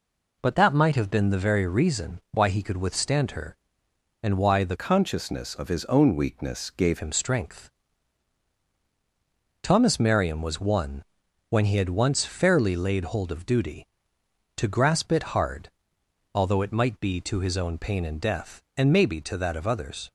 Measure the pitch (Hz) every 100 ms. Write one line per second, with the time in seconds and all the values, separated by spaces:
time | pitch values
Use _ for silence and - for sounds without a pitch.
0 | _ _ _ _ 127 151 196 147 156 135
1 | 98 107 101 98 101 104 92 95 180 117
2 | 78 87 _ - 104 101 98 90 92 -
3 | - 143 135 - 78 - _ _ _ _
4 | _ _ 107 98 101 98 92 92 - 190
5 | 190 92 - 65 60 - 67 85 - 135
6 | 147 76 69 - 67 62 - - 87 82
7 | 80 - - 127 - - - _ _ _
8 | _ _ _ _ _ _ _ _ _ _
9 | _ _ _ _ _ _ - 196 240 -
10 | 110 110 87 78 80 73 98 104 71 69
11 | - _ _ _ _ 110 104 101 92 92
12 | 131 139 - - 180 175 104 87 95 98
13 | 87 107 87 82 85 123 85 - - _
14 | _ _ _ _ _ - 110 110 139 160
15 | - 160 - 107 71 69 - _ _ _
16 | _ _ _ 107 95 98 98 107 127 107
17 | 101 90 - 101 92 90 87 82 - 98
18 | 82 78 107 87 - - _ - 135 185
19 | 165 80 - 92 90 80 92 117 69 -
20 | -